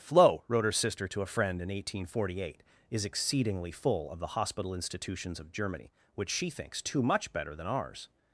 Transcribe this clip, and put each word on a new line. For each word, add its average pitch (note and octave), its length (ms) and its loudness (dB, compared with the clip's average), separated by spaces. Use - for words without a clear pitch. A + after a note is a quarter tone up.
"Flo," D3 460 8
wrote A2+ 180 4
her G#2+ 60 4
sister G2+ 360 0
to G2+ 140 -2
a F#2+ 80 -2
friend F#2 320 0
in F2+ 80 -4
eighteen G2 380 -4
forty G2 260 -2
eight, F2+ 300 -8
"is G#2+ 160 -2
exceedingly G2 680 0
full E2 400 0
of E2 100 -10
the E2+ 120 -4
Hospital F#2+ 420 -2
Institutions F2+ 680 -6
of E2 120 -16
Germany, F2 400 -6
which G2+ 140 -4
she F3+ 200 -2
thinks - 320 -10
too C#3+ 200 0
much E3 320 0
better D2+ 200 -4
than D#2+ 120 -10
ours. F#2+ 420 -6